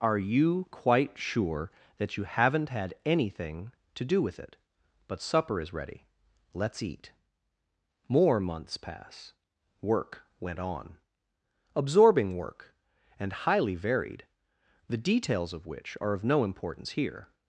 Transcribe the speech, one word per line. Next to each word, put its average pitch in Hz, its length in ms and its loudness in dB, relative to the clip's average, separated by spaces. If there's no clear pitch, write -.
"Are 110 160 2
you 143 540 2
quite 127 460 2
sure 80 540 -2
that - 200 -4
you 101 60 -4
haven't 131 460 2
had 101 260 -4
anything 101 680 -2
to - 80 -6
do 175 180 2
with 113 180 -2
it? - 180 -16
But 92 140 -6
supper 127 400 0
is 78 120 -8
ready 76 340 -10
let's 104 280 -4
eat." 78 300 -10
More 131 320 4
months 82 360 -6
pass. - 580 -14
Work 101 420 -2
went 87 180 -6
on. 85 400 -8
Absorbing 147 600 6
work, - 380 -10
and 98 140 -4
highly 156 440 0
varied; 101 500 -4
the 120 100 -2
details 113 560 0
of 82 120 -12
which 73 340 -12
are 104 140 0
of 98 100 -4
no 135 200 4
importance - 480 -6
here. - 360 -6